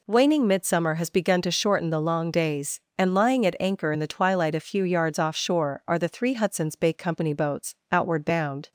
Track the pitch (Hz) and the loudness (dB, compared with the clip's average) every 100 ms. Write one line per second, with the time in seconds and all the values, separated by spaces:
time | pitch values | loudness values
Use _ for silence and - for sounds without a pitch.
0 | - 226 285 302 226 190 - 175 170 160 | 2 4 6 4 4 2 2 0 0 -2
1 | 170 190 170 180 180 - 208 185 165 160 | 0 0 2 2 2 0 0 0 0 0
2 | 160 165 165 170 160 143 143 - _ - | 0 0 0 0 0 -2 -6 -10 _ -2
3 | 185 185 226 262 190 - 190 196 156 151 | 2 4 2 2 0 0 -2 -2 -2 -2
4 | 156 - 185 190 160 156 - 196 185 175 | -4 0 0 2 0 -2 -4 -2 0 0
5 | 160 156 156 - - 175 147 139 - 170 | 0 0 -2 -2 -2 0 0 -4 -4 -2
6 | 170 - 247 247 202 - 156 - 170 - | -2 -2 -2 0 -2 -2 -6 0 -2 0
7 | 180 165 160 151 151 139 - - _ 180 | -6 -2 -2 0 -2 -2 -8 -16 _ -2
8 | 185 160 151 170 151 139 - | 0 -2 0 -2 -2 -6 -10